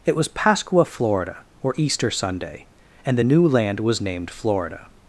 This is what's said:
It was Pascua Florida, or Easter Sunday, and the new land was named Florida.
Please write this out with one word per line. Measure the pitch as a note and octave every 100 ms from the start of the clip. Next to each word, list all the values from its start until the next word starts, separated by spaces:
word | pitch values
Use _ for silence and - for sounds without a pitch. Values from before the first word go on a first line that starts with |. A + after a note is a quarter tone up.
It | -
was | D3+ D3+
Pascua | - G#3+ G3+ - F3+
Florida, | D#3+ - A2+ G2+ E2+ - - _
or | C3+ C#3+
Easter | D3+ - A#2+
Sunday, | - F#2+ F#2 E2+ D2 - _ _ -
and | - B2
the |
new | A#2+ D#3 E3+
land | B2+ G#2 G2+
was | A2 A2
named | G2 F2+ F2
Florida. | - A2+ G2+ E2 E2 - _